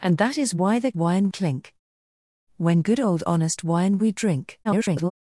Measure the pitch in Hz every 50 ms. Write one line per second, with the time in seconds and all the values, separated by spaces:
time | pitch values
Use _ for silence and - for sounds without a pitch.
0 | - 185 170 - 202 247 285 311 277 233 180 165 185 196 220 240 233 262 - 160
1 | 170 170 180 190 202 190 - - 196 160 131 127 - - _ _ _ _ _ _
2 | _ _ _ _ _ _ _ _ _ _ _ - 165 170 170 170 156 202 226 262
3 | 262 208 175 160 - - 170 165 160 160 - - - 160 170 170 180 196 202 190
4 | 214 220 196 - - 208 160 131 - - - _ _ 220 202 202 - 202 170 143
5 | 160 180 _ _